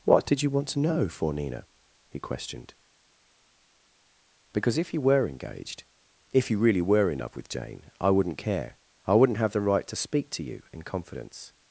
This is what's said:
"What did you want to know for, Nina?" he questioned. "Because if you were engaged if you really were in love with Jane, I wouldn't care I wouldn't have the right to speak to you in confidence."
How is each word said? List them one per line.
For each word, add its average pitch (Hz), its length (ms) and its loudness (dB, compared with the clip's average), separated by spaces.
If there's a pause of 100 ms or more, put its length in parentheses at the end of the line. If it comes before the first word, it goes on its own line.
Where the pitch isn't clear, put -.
"What - 220 6
did 139 160 0
you 143 80 0
want 139 200 -2
to - 100 -4
know 147 280 0
for, 80 260 -4
Nina?" 69 320 -6 (440)
he 71 100 -10
questioned. - 540 -10 (1800)
"Because 113 240 0
if 175 160 -4
you 160 80 -4
were 131 260 4
engaged 55 580 -12 (460)
if 131 180 4
you 110 80 2
really 104 240 4
were 98 300 4
in 69 80 -4
love 58 180 -8
with 60 140 -12
Jane, 55 420 -10 (100)
I 98 100 4
wouldn't 92 260 2
care 87 400 -4 (280)
I 95 80 2
wouldn't 117 260 6
have 110 140 0
the 107 80 0
right 101 260 2
to - 80 -12
speak - 360 -4
to - 120 -8
you 73 200 -10 (100)
in 80 100 -12
confidence." - 720 -10 (180)